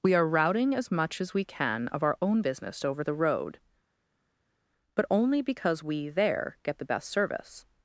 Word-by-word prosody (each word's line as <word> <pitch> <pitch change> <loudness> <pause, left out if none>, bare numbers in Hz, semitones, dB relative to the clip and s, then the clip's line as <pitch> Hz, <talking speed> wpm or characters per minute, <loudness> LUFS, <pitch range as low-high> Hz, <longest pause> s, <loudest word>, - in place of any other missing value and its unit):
We 185 -1 +6
are 170 -2 +5
routing 170 +12 +4
as 255 -2 -2
much 165 0 -1
as 185 +2 -5
we 195 0 +1
can 115 -8 -2
of 140 - -5
our 150 -1 +2
own 210 +5 +3
business 135 -7 -3
over 140 +2 -1
the 150 - -2
road, 155 0 0 1.4
but - - +3
only 245 +8 +4
because 180 - -1
we 150 -1 -4
there 195 +8 0
get - - -3
the - - -8
best - - -3
service. - - -2
170 Hz, 185 wpm, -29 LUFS, 150-210 Hz, 1.4 s, We